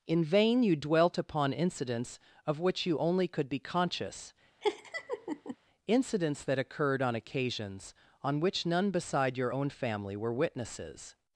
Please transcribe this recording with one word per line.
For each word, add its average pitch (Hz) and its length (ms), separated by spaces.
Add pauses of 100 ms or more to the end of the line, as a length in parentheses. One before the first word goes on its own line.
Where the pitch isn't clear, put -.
"In 165 160
vain 214 400
you 190 120
dwelt 160 440
upon 143 340
incidents 123 640 (300)
of 151 120
which 180 280
you 165 100
only 175 300
could 147 200
be 131 120
conscious; - 760 (1500)
incidents 190 600
that 135 140
occurred 135 440
on 120 140
occasions 110 760 (300)
on 143 160
which 180 260
none 180 260
beside 139 460
your 123 160
own 139 200
family 104 460
were 117 180
witnesses. 110 800 (220)